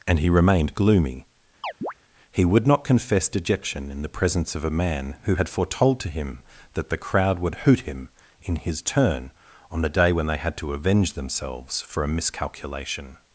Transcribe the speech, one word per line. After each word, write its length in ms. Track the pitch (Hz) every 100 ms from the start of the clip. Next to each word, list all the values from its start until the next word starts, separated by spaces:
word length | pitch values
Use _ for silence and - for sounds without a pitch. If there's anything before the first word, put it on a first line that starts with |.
| -
And 120 | 82
he 100 | 85
remained 460 | 87 90 92 76
gloomy, 520 | - 101 101 69 64 - _ _ _ - - - - _ _ _
he 100 | -
would 220 | 87 110 117
not 180 | 143
confess 440 | - 120 - 98 -
dejection 640 | 101 85 101 - 73 69
in 100 | 69
the 60 | 73
presence 480 | - 90 90 80 80
of 80 |
a 60 | 76
man 460 | 78 87 73 67 69
who 140 | -
had 160 | 90 87
foretold 500 | - 87 - 135 131
to 100 | 87
him 340 | 76 71 64 - - -
that 140 | - 80
the 80 | 82
crowd 440 | - 101 95 90
would 140 | 87
hoot 260 | - - 127
him 280 | - 67 65 _ _ _
in 140 | -
his 260 | 80 - 78
turn 520 | - 143 120 67 65 _ _ - _
on 120 | 82
the 80 | 80
day 240 | 82 87
when 140 | 85 78
they 100 | 76
had 200 | 82 -
to 160 | 76
avenge 420 | 73 85 104 90
themselves 680 | - 65 - 67 64 65 -
for 240 | - -
a 40 | 73
miscalculation. 1080 | 80 - - 69 - 69 69 69 - 67 67 _